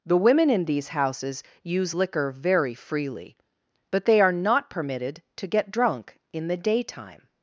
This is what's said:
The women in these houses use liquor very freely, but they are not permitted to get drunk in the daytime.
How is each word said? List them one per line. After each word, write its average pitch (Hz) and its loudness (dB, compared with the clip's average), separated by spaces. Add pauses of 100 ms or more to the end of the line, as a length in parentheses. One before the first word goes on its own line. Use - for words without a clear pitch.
The 175 2
women 277 4
in 190 2
these 143 -2
houses 135 -4 (200)
use 175 -2
liquor 165 -2
very 139 0
freely, 135 -6 (540)
but 190 -2
they 220 6
are 185 6
not 202 0
permitted 139 -6 (140)
to 190 -8
get 196 0
drunk 190 -2 (140)
in 165 -6
the 175 -2
daytime. 175 -4 (140)